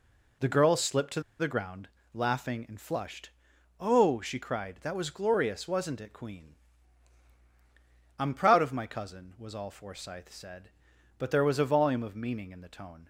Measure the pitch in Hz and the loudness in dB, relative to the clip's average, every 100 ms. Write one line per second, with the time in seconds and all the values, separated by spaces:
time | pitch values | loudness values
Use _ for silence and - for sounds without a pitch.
0 | _ _ _ _ 131 143 156 165 - 135 | _ _ _ _ 2 6 6 6 2 0
1 | 139 - - - 160 127 92 92 98 _ | 0 -6 -8 -4 -2 -2 -4 -12 -16 _
2 | _ 113 120 123 - 117 113 107 - 127 | _ -2 0 0 -2 -6 -8 -16 -6 -6
3 | 95 - - _ _ _ _ _ 190 247 | -6 -14 -18 _ _ _ _ _ 2 6
4 | 190 117 95 123 - 117 98 90 151 190 | 6 4 -4 -8 -4 -4 -6 -8 -6 -4
5 | 156 - 208 220 120 98 - 185 170 117 | -6 -2 0 2 2 -2 -4 -4 -2 -8
6 | 107 - 113 92 78 73 _ _ _ _ | -10 -12 -12 -12 -16 -20 _ _ _ _
7 | _ _ _ _ _ _ _ _ _ _ | _ _ _ _ _ _ _ _ _ _
8 | _ - 139 131 196 180 143 131 110 - | _ -4 -4 4 6 6 4 -2 -6 -8
9 | 98 92 90 90 110 107 101 - 101 92 | -8 -12 -18 -16 -12 -8 -8 -10 -14 -12
10 | - 90 87 - 95 92 95 _ _ _ | -12 -12 -14 -18 -16 -16 -18 _ _ _
11 | _ _ 127 147 143 135 135 147 147 123 | _ _ 0 4 4 2 4 4 4 0
12 | 113 101 117 117 92 90 90 - 95 82 | -4 -8 -6 -6 -8 -14 -16 -16 -16 -14